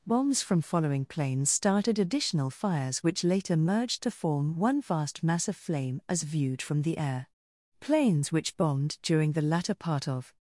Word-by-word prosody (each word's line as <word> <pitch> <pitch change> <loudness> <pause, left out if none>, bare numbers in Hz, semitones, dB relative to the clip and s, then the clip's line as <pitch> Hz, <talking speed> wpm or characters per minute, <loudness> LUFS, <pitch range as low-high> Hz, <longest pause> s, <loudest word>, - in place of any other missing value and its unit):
Bombs 260 +3 +3
from 185 -5 +1
following 150 -4 0
planes 135 -1 0
started 205 +5 +3
additional 180 - +1
fires 135 -4 -2
which 165 +2 +1
later 180 -1 +1
merged 210 +9 +1
to 245 - -1
form 155 -5 -2
one 240 +11 +2
vast 165 - -3
mass 165 +1 +1
of 210 -5 -4
flame 140 -4 -4
as 175 -3 0
viewed 140 -4 -2
from 150 -1 -1
the 165 0 -1
air. 135 -4 -4 0.5
Planes 230 - +3
which 160 -2 -1
bombed 145 -1 0
during 155 -2 +2
the 160 - 0
latter 170 +7 +1
part 155 -4 -3
of 130 -1 -5
165 Hz, 170 wpm, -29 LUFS, 145-195 Hz, 0.5 s, Bombs